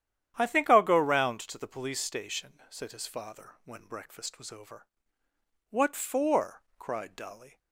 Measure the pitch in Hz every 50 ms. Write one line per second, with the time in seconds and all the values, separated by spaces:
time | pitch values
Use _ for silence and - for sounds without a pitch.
0 | _ _ _ _ _ _ _ - 233 233 - 311 294 - 254 214 190 185 175 165
1 | 151 143 143 139 135 127 117 110 - - - - - - - 135 127 135 135 131
2 | - - - 123 101 104 - - - 135 _ _ - _ - - 131 - - 113
3 | - - - 120 107 107 110 - 107 - - _ _ - 113 110 98 101 113 107
4 | 95 - - - - - - - 123 - 117 107 104 - 113 - - _ _ _
5 | _ _ _ _ _ _ _ _ _ _ _ _ _ _ - 226 277 285 285 -
6 | - - - 262 294 311 302 185 95 - - - _ _ _ _ - - 123 113
7 | 101 92 95 - 110 95 101 110 123 139 _ _ _ _